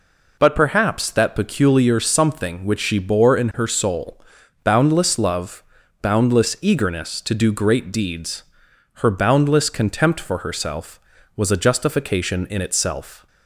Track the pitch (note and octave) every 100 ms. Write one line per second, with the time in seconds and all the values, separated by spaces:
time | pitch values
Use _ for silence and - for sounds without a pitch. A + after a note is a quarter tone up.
0 | _ _ _ _ D3 D3 D3 G3+ F3+ -
1 | - - A2+ - G2+ - C#3 C3+ B2 A2+
2 | - - D#3 - F2+ F2 F#2+ G#2+ - G#2
3 | F#2 G#2 A#2 B2+ A#2 - A2+ - G2+ E2+
4 | - - - - _ _ G2+ A2 D3 D#3
5 | F3 - G2 F2 F2+ - _ _ _ _
6 | G#2 A2 B2 A#2+ A2 - F#3+ E3+ F#2+ E2
7 | D#2+ - - A2 A2+ G#2 G#2+ B2 F2+ A2
8 | F#2+ E2 D#2+ - _ _ _ _ _ -
9 | A#2+ F#2+ G2+ C#3 C#3+ D3+ - - G#2+ -
10 | D#3+ D#3+ - F2+ E2+ - E2 D2+ - -
11 | _ _ _ - F#2+ G2 A#2+ B2+ D3 C#3+
12 | C#3 F#2+ - F2+ F2+ G2+ F2+ - F#2 C#2+
13 | - - _ _